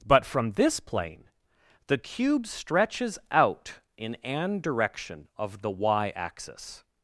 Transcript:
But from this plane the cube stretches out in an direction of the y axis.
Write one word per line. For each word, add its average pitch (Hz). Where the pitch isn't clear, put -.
But 131
from 113
this 214
plane 85
the 139
cube 254
stretches 214
out 123
in 113
an 165
direction 110
of 101
the 107
y 104
axis. -